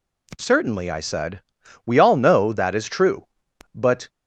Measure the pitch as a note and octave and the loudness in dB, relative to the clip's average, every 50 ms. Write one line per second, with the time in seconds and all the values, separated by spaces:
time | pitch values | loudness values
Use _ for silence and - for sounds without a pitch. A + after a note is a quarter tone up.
0 | _ _ _ _ _ _ - - - - B3 D4+ E4 - G#2+ F#2+ F2+ F2 D#2 D#2+ | _ _ _ _ _ _ -16 -14 -2 0 0 0 0 -4 -6 -6 -6 -6 -8 -8
1 | D#2+ - - D#2+ D2+ E2 F#2+ F#2+ _ _ _ _ _ - - _ _ - A#2 C3+ | -8 -8 -6 -6 -6 -8 -10 -14 _ _ _ _ _ -20 -20 _ _ 0 4 4
2 | F3+ A#3 G#3+ C#3 A#2 D#3 F3+ A2+ G2 A2 A2 G2+ F#2+ F#2 F#2 A2 G#2+ - - - | 6 6 4 4 4 4 4 4 2 0 -2 -2 -2 -2 -2 -4 -6 -6 -2 0
3 | F#3 F#3 - - _ _ _ _ _ _ _ _ - _ _ A2 A2 B2 B2+ B2+ | 0 0 0 -4 _ _ _ _ _ _ _ _ -20 _ _ -2 0 0 0 0
4 | - _ _ _ _ | -6 _ _ _ _